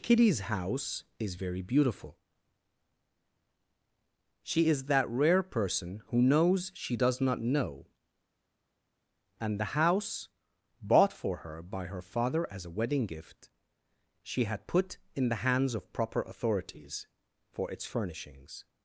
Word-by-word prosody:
Kitty's 230 Hz, -, +6 dB
house 110 Hz, +6 st, -3 dB, 0.2 s
is 105 Hz, -5 st, -3 dB
very 90 Hz, 0 st, -4 dB
beautiful. 125 Hz, +3 st, +1 dB, 2.2 s
She 165 Hz, 0 st, +2 dB
is 140 Hz, -4 st, +2 dB
that 135 Hz, -2 st, +3 dB
rare 155 Hz, +10 st, +5 dB
person 100 Hz, -, -2 dB
who 120 Hz, -1 st, +3 dB
knows 175 Hz, +8 st, +4 dB
she 120 Hz, -, -3 dB
does 125 Hz, +1 st, +2 dB
not 130 Hz, -2 st, +1 dB
know, 120 Hz, -, -1 dB, 1.5 s
and 105 Hz, -2 st, -2 dB
the 105 Hz, +6 st, -2 dB
house, 170 Hz, +6 st, +2 dB, 0.5 s
bought 200 Hz, -, +6 dB
for 90 Hz, -, -5 dB
her 80 Hz, +1 st, -10 dB
by 90 Hz, +1 st, -7 dB
her 90 Hz, 0 st, -7 dB
father 120 Hz, -, -1 dB
as 95 Hz, -3 st, -9 dB
a 85 Hz, -, -10 dB
wedding 115 Hz, +8 st, 0 dB
gift, 80 Hz, -5 st, -12 dB, 0.7 s
she 125 Hz, -, -1 dB
had 110 Hz, -1 st, -5 dB
put 185 Hz, +1 st, +1 dB, 0.2 s
in 130 Hz, -3 st, +1 dB
the 115 Hz, -4 st, -2 dB
hands 130 Hz, 0 st, +2 dB
of 110 Hz, -, -7 dB
proper -, -, -1 dB
authorities -, -, -4 dB, 0.4 s
for -, -, -4 dB
its -, -, -7 dB
furnishings. 80 Hz, -, -7 dB
120 Hz, 130 wpm, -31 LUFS, 95-145 Hz, 2.2 s, Kitty's